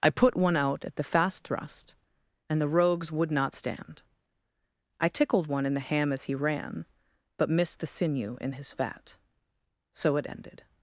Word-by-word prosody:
I 155 - +9
put 250 +10 +5
one 180 -1 +4
out 140 -2 +1
at - - -9
the 150 - -2
fast 170 +5 +2
thrust, - - -7 0.5
and 155 0 +1
the 150 - +2
rogues 170 +1 +3
would 160 +1 0
not 135 -2 +1
stand. - - -8 1.0
I 165 - +5
tickled 225 - +2
one 140 -1 -1
in 140 - 0
the 140 - 0
ham 145 +1 +1
as 135 - -4
he 135 - -3
ran, 145 +1 -2 0.5
but - - +1
missed 170 +1 +1
the 165 - -3
sinew 135 - -2
in 135 +1 -4
his 140 +1 -9
fat. - - -6 0.8
So - - +1
it - - -2
ended. - - -14
155 Hz, 185 wpm, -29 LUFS, 140-170 Hz, 1.0 s, I